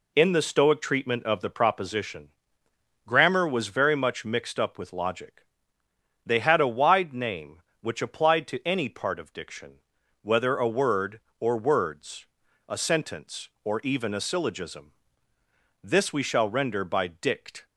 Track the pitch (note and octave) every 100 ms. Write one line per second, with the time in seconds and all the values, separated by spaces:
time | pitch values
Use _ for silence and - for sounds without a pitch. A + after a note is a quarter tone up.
0 | _ - F3 F3 - - C#3+ D3 - C3+
1 | B2+ A#2+ A2+ G#2 G#2 - A2+ - F#2 G#2+
2 | F#2+ D#2+ D2 _ _ _ _ _ _ _
3 | - B2+ E3 F#3 E3+ B2 G#2 A2 C#3+ D3
4 | B2+ - G#2+ A#2 - - G#2+ - F2+ F2+
5 | F2+ F2+ - _ _ _ _ _ _ _
6 | _ _ - A#2 B2+ E3 C3+ A2+ D3 F#3+
7 | F3 B2+ A#2+ F2 D2 D#2 _ _ A2 -
8 | A#2+ - D#3 E3 C#3+ B2+ E3+ F#3 C3 -
9 | G#2 E2+ D#2+ - D#2 - C#2+ C#2 _ _
10 | _ _ G2+ A2+ B2+ C3 A#2+ A2+ C3+ G2
11 | G2 A2+ _ _ A#2 A#2 A#2+ C#3 E2+ D2+
12 | - - _ _ _ _ - G#2 - E3
13 | D3+ D#2+ - - - _ G#2 A2 C3+ C3+
14 | A2+ G2+ - F3+ C#3+ F#2 E2 D2+ D2+ _
15 | _ _ _ _ _ _ _ _ G2 E3+
16 | G3 D3 B2 B2+ G#2+ A#2+ C3+ G2+ F2+ G2
17 | F2+ E2 C#3 A2 - - _